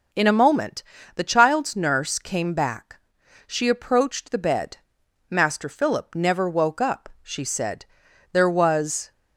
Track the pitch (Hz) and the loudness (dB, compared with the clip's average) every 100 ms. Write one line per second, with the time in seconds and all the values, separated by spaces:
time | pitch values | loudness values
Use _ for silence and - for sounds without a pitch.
0 | _ - 208 214 269 294 107 - - - | _ 0 2 6 4 4 -4 -12 -20 -20
1 | - - 175 240 240 302 285 208 160 135 | -14 -10 -2 4 4 4 -2 -4 0 0
2 | 151 - - 185 170 165 139 113 _ - | -2 -8 -6 -4 -2 -2 -4 -4 _ -20
3 | _ _ _ - _ - 240 240 - 247 | _ _ _ -20 _ -2 0 -2 2 2
4 | 269 - - 226 175 123 76 - _ _ | 2 -4 -8 -4 -2 -2 -4 -14 _ _
5 | _ _ _ 175 156 - 143 - 294 170 | _ _ _ 0 0 0 -12 -2 -2 -2
6 | - 170 175 180 185 165 160 156 254 - | -4 -2 0 0 -2 0 -2 -2 -4 -4
7 | - - - - 135 - 110 92 - _ | -10 -20 -14 -10 -8 -4 -6 -8 -16 _
8 | _ _ _ 180 180 175 170 156 151 - | _ _ _ 2 2 4 2 2 -2 -8
9 | - _ _ | -10 _ _